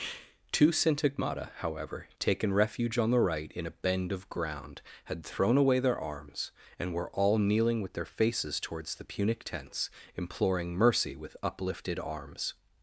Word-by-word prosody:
Two 150 - +7
syntagmata, 145 -4 +3
however, 80 -2 -5
taken 100 -3 +1
refuge 110 +3 +2
on 115 -1 +3
the 125 - +5
right 80 -7 +1
in - - -5
a - - -5
bend 95 0 -1
of 95 -1 -5
ground, 75 -4 -5 0.2
had 80 +1 -6
thrown 105 - +2
away 135 -2 +6
their 130 -1 +2
arms, 75 -1 -6 0.3
and 90 0 -3
were 85 +1 -3
all 100 +2 +3
kneeling 110 +2 +3
with 95 - -7
their - - -4
faces 110 -10 +1
towards 80 -1 -4
the - - -13
Punic 110 +3 -1
tents - - -4 0.3
imploring 90 0 -1
mercy 115 +6 +4
with - - -12
uplifted - - -3
arms. 75 -1 -5
100 Hz, 160 wpm, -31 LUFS, 80-115 Hz, 0.3 s, Two